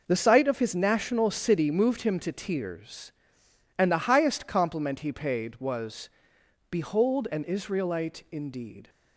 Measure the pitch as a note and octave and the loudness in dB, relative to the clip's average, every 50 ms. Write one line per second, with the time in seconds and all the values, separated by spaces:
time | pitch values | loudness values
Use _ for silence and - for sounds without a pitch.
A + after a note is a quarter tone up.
0 | _ - F3 - - A#3 A3 C4+ D4 C#4 C4 - B3 - - F3 F#3 G3 A3 G#3+ | _ 0 0 4 6 8 8 8 6 4 2 0 0 0 2 0 2 2 2 0
1 | - - B3 A3+ A3+ G#3 - - - - G#3+ E3 D#3 D3 D3+ F3+ G#3+ B3 A#3 - | -2 -2 0 2 2 0 0 -2 2 2 4 4 4 2 2 2 2 2 2 0
2 | - A3+ F#3+ E3+ - E3+ D3 - - - F3 C#3 A2 F#2 F2 E2+ G#2 - - - | -2 -2 -2 0 -4 -6 -8 -8 -6 -4 -4 -4 -4 -6 -8 -12 -16 -18 -18 -16
3 | - - _ _ _ _ _ _ _ _ _ _ _ _ _ - F#3+ F3+ E3+ D#3+ | -18 -18 _ _ _ _ _ _ _ _ _ _ _ _ _ 2 2 2 2 0
4 | - A#3 B3 C#4+ D#4+ C#4+ - - - - - G3 F3 D#3+ - D#3+ D3+ C#3+ C#3 - | 2 4 4 4 4 4 0 -2 -10 -2 2 2 2 2 0 -4 -4 -4 -4 -4
5 | D#3 D3+ C3+ - D#3 D3 B2+ A#2 A2 A#2+ B2 A#2 C3 C3+ B2+ A#2 A2+ A2 - - | -6 -6 -6 -4 -2 -2 -2 -2 -4 -6 -10 -6 -6 -4 -4 -4 -6 -8 -10 -14
6 | - - _ _ _ _ _ _ _ _ _ _ _ _ - E3+ D#3 - - G#3+ | -18 -18 _ _ _ _ _ _ _ _ _ _ _ _ -6 -6 -6 -2 0 0
7 | A#3+ C4 C4 C#4 A3+ - - D#3 C#3+ E3 F3+ G3+ - - G3 F#3+ F#3+ F3 E3+ E3 | 2 2 0 -2 -2 -4 -4 -4 -4 -4 -4 -6 -4 -2 -2 -2 0 0 -2 -2
8 | E3 E3 E3 - - _ - D3+ D3 C#3+ B2+ B2+ A#2+ G#2+ - - - - _ _ | -4 -4 -8 -12 -18 _ -10 -8 -8 -6 -8 -8 -10 -10 -14 -18 -20 -20 _ _
9 | _ _ _ | _ _ _